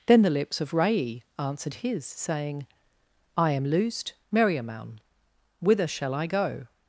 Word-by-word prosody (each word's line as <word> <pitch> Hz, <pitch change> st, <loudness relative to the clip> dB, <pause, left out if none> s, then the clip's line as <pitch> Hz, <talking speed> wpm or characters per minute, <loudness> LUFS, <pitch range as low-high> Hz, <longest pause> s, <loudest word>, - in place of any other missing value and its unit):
Then 235 Hz, -1 st, +10 dB
the 195 Hz, -, +6 dB
lips 145 Hz, +1 st, -1 dB
of 155 Hz, -1 st, -5 dB
Rei 165 Hz, -, +1 dB
answered 145 Hz, +1 st, -5 dB
his, 235 Hz, -, -4 dB
saying: 145 Hz, -3 st, -5 dB, 0.7 s
"I 165 Hz, -2 st, +4 dB
am 135 Hz, -1 st, -1 dB
loosed, 190 Hz, +11 st, 0 dB, 0.2 s
Meriamun. 120 Hz, -, +1 dB, 0.6 s
Whither 195 Hz, -1 st, +4 dB
shall 140 Hz, -3 st, -3 dB
I 155 Hz, +4 st, -2 dB
go?" 180 Hz, -7 st, -2 dB
155 Hz, 140 wpm, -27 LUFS, 140-195 Hz, 0.7 s, Then